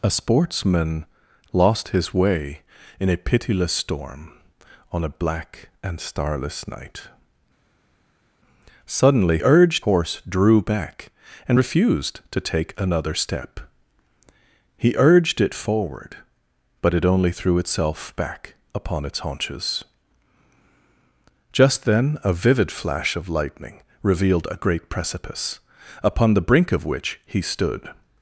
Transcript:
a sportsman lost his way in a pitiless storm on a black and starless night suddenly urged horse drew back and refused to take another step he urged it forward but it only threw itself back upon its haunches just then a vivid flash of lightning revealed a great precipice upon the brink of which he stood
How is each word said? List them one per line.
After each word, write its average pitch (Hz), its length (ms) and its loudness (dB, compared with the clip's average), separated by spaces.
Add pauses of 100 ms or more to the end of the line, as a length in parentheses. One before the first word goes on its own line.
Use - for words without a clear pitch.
a 107 60 2
sportsman 87 960 0 (480)
lost 95 360 2
his 90 220 -2
way 87 520 0 (360)
in 98 80 0
a 90 160 0
pitiless 95 480 0
storm 73 640 -8 (580)
on 87 120 -2
a 76 120 -4
black - 540 -6 (140)
and 85 160 -6
starless 73 680 -6
night - 420 -16 (1800)
suddenly 98 580 2
urged 165 420 4
horse 90 480 0
drew 101 340 4
back - 520 -6 (340)
and 123 100 4
refused 127 680 0 (100)
to 98 100 -2
take - 400 -4
another 82 320 -2
step - 460 -8 (1160)
he - 220 0
urged 170 420 6
it - 140 2
forward 95 640 -6 (640)
but 85 140 2
it 85 100 0
only 92 260 4
threw 87 280 0
itself - 560 -6
back - 400 -8 (180)
upon 78 320 -6
its 71 140 -8
haunches - 680 -8 (1700)
just - 340 2
then 127 380 2
a 95 100 0
vivid 104 380 2
flash - 440 -6
of 87 140 -8
lightning 73 540 -6 (180)
revealed 92 480 2
a - 80 -8
great 85 320 -2
precipice - 680 -8 (420)
upon 110 320 4
the 98 80 4
brink 143 300 4
of 80 160 -2
which - 400 -6
he 98 160 -2
stood - 500 -6 (280)